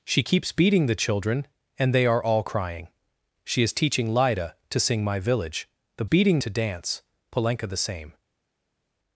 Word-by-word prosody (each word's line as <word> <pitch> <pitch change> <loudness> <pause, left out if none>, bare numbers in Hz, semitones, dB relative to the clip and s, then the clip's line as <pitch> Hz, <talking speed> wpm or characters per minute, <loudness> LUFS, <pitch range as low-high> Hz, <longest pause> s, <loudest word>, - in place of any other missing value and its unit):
She 140 - +2
keeps 185 +10 +1
beating 180 0 +4
the 115 -3 +1
children 110 +7 -1 0.3
and 130 -1 +2
they 130 -1 +5
are 120 0 +3
all 110 -1 +2
crying. 85 -6 -6 0.6
She 125 - 0
is 110 - +2
teaching 125 -7 +1
Lida 115 -10 +1
to - - -1
sing 110 -3 +2
'My 100 -1 -2
Village,' 100 -7 -2 0.3
the 115 - -3
beating 175 - +4
to 125 -4 -2
dance, 105 -5 -3 0.3
Polenka 115 -1 -1
the 95 -1 -8
same. 80 -7 -4
115 Hz, 165 wpm, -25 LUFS, 100-130 Hz, 0.6 s, they